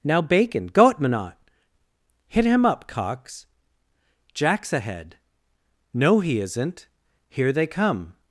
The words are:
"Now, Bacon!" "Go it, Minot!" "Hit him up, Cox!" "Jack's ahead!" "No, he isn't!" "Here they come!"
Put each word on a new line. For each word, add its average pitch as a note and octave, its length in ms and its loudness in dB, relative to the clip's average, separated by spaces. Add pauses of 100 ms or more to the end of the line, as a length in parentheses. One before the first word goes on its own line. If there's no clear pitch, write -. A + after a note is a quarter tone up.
"Now, D#3 180 2
Bacon!" F3 460 0
"Go A3 220 6
it, A#3 100 -4
Minot!" A#2 380 -2 (880)
"Hit A#3 180 0
him B3 200 2
up, F#3+ 220 -2
Cox!" - 580 -10 (880)
"Jack's E3 400 -2
ahead!" F#2+ 440 -8 (760)
"No, D#3+ 280 4
he D3+ 180 -2
isn't!" A#2 480 -6 (400)
"Here C3 240 -2
they D#3 160 0
come!" D3 480 -4 (160)